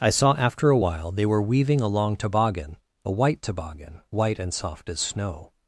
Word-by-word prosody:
I 110 - +6
saw 135 +5 +5
after 140 +2 +3
a 130 - +5
while 85 -6 -1
they 105 +3 -1
were 105 0 +2
weaving 135 +6 +2
a 110 - 0
long 105 +1 0
toboggan, 105 -7 -1 0.3
a - - -3
white 135 +7 +1
toboggan, 80 -6 -9
white 110 0 0
and 90 -1 -5
soft 80 -6 -7
as 85 -2 -4
snow. 100 -6 -4
105 Hz, 200 wpm, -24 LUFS, 90-115 Hz, 0.3 s, I